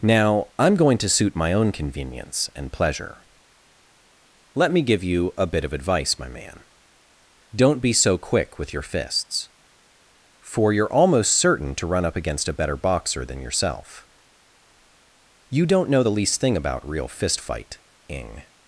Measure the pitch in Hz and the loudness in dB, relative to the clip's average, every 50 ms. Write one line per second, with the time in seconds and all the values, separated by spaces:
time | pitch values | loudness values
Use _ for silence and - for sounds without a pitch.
0 | - 107 113 113 107 107 104 104 - - _ - 131 180 208 180 165 143 127 107 | 4 4 4 4 4 4 2 2 0 -4 _ 2 2 4 4 6 4 4 4 2
1 | - 95 - - 107 101 - 82 80 82 90 107 113 107 92 - 76 71 65 71 | 2 0 2 2 2 0 0 0 0 0 2 2 2 0 0 -2 -6 -6 -6 -8
2 | 67 65 62 62 - - - - - - _ - 71 - - - 87 78 - - | -10 -10 -10 -14 -14 -8 -6 -6 -6 -6 _ -12 -10 -10 -4 -2 -2 -2 -2 -4
3 | - - - - - _ _ _ _ _ _ _ _ _ _ _ _ _ _ _ | -10 -12 -16 -20 -20 _ _ _ _ _ _ _ _ _ _ _ _ _ _ _
4 | _ _ _ _ _ _ _ _ _ _ _ 135 127 - 170 175 147 117 110 90 | _ _ _ _ _ _ _ _ _ _ _ 0 2 4 4 2 4 2 2 2
5 | 92 90 87 87 87 90 - - 95 85 - 82 71 71 78 71 67 92 92 82 | 2 0 0 0 0 0 0 -2 -2 0 0 -2 -2 -2 -6 -6 -2 -2 -2 0
6 | 69 - - - 65 64 62 60 - 92 - - - _ _ _ _ _ _ _ | 0 -2 -4 -4 -6 -14 -14 -16 -16 -18 -20 -20 -20 _ _ _ _ _ _ _
7 | _ _ _ _ _ _ _ _ _ _ - 117 127 139 151 127 120 123 113 - | _ _ _ _ _ _ _ _ _ _ 2 4 4 4 4 4 0 2 2 4
8 | - 107 92 87 - - - 104 - - - - - - - 71 71 - - - | 4 4 2 0 0 0 0 0 0 0 -6 -10 -10 -8 -6 -8 -8 -4 -6 -6
9 | 64 - - - - _ - - - - _ _ _ _ _ _ _ _ _ _ | -6 -4 -4 -6 -4 _ -8 -8 -8 -10 _ _ _ _ _ _ _ _ _ _
10 | _ _ _ _ _ _ _ _ - - - 117 107 107 107 104 107 - - - | _ _ _ _ _ _ _ _ -20 -6 0 2 2 4 4 2 0 2 4 4
11 | 170 190 160 120 101 - - - - - 160 - 73 69 69 - - 82 90 90 | 6 6 6 4 4 2 2 4 4 2 2 2 -2 -6 -6 -6 -4 -2 0 0
12 | 87 82 - - 80 80 76 73 - - 73 - 78 73 71 67 - 92 92 82 | 0 0 -2 -4 -4 -4 -4 -4 -4 -6 -4 -4 -4 -4 -4 -2 0 0 0 0
13 | - - - 69 64 64 64 67 65 60 - - - 87 62 50 - - - - | -2 -4 -6 -6 -8 -8 -10 -12 -10 -6 -4 -2 -2 -2 -4 -6 -12 -18 -20 -20
14 | - _ _ _ _ _ _ _ _ _ _ _ _ _ _ _ _ _ _ _ | -20 _ _ _ _ _ _ _ _ _ _ _ _ _ _ _ _ _ _ _
15 | _ _ _ _ _ _ _ _ _ _ 123 147 175 165 196 185 175 - 139 131 | _ _ _ _ _ _ _ _ _ _ 0 0 2 4 2 2 2 2 2 4
16 | 123 110 104 104 101 - - - - 131 110 82 69 71 65 64 - 69 78 78 | 4 4 2 2 0 0 0 0 0 0 0 0 0 -2 -4 -4 -6 -6 -6 -6
17 | 64 62 - - - 85 - - - - 60 57 53 _ - - _ _ _ _ | -6 -6 -6 -4 -2 -2 -2 -4 -4 -8 -8 -8 -8 _ -20 -20 _ _ _ _
18 | _ - 71 67 58 55 53 - - _ _ _ _ | _ -14 -12 -12 -12 -14 -16 -18 -18 _ _ _ _